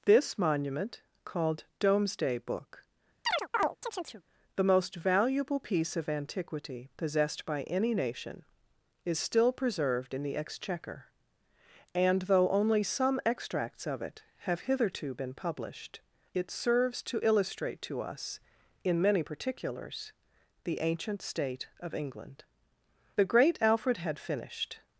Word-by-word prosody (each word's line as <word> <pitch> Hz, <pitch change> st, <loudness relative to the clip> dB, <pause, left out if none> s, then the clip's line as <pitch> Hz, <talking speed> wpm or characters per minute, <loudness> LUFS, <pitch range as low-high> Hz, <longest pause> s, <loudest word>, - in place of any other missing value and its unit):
This 225 Hz, +7 st, +7 dB
monument, 150 Hz, -, 0 dB, 0.2 s
called 160 Hz, -3 st, -1 dB
domesday 200 Hz, -, +3 dB
book, -, -, -8 dB, 1.7 s
the 190 Hz, -, +3 dB
most 185 Hz, -1 st, +4 dB
valuable 250 Hz, -, +3 dB
piece 170 Hz, -9 st, -1 dB
of 160 Hz, -2 st, -2 dB
antiquity 150 Hz, -4 st, -5 dB
possessed 150 Hz, -2 st, 0 dB
by 150 Hz, -3 st, -2 dB
any 220 Hz, -, +1 dB
nation, 125 Hz, -, -3 dB, 0.6 s
is 170 Hz, -3 st, 0 dB
still 230 Hz, +6 st, +5 dB
preserved 150 Hz, -, -1 dB
in 130 Hz, -, -2 dB
the 145 Hz, -1 st, -3 dB
exchequer; 165 Hz, +3 st, -6 dB, 0.9 s
and 185 Hz, +1 st, +4 dB
though 185 Hz, -1 st, +5 dB
only 210 Hz, +2 st, +4 dB
some 265 Hz, +4 st, +2 dB
extracts 235 Hz, +2 st, -2 dB
of -, -, -3 dB
it -, -, -9 dB, 0.2 s
have 175 Hz, +5 st, -2 dB
hitherto 195 Hz, -, 0 dB
been 130 Hz, 0 st, -5 dB
published, 170 Hz, +2 st, -7 dB, 0.3 s
it 180 Hz, -1 st, -1 dB
serves 245 Hz, +1 st, +2 dB
to 230 Hz, -, -3 dB
illustrate 210 Hz, -4 st, +2 dB
to -, -, -4 dB
us, -, -, -6 dB, 0.5 s
in 175 Hz, -2 st, +3 dB
many 195 Hz, -3 st, +5 dB
particulars, 260 Hz, -, -6 dB, 0.5 s
the 170 Hz, -, -2 dB
ancient 165 Hz, +6 st, -1 dB
state 130 Hz, -2 st, -3 dB
of 175 Hz, -2 st, -8 dB
England. 140 Hz, -1 st, -7 dB, 0.7 s
The 200 Hz, -, +6 dB
great 250 Hz, -, +6 dB
Alfred 225 Hz, +3 st, +4 dB
had 155 Hz, -4 st, -3 dB
finished -, -, -5 dB
185 Hz, 120 wpm, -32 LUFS, 150-220 Hz, 1.7 s, This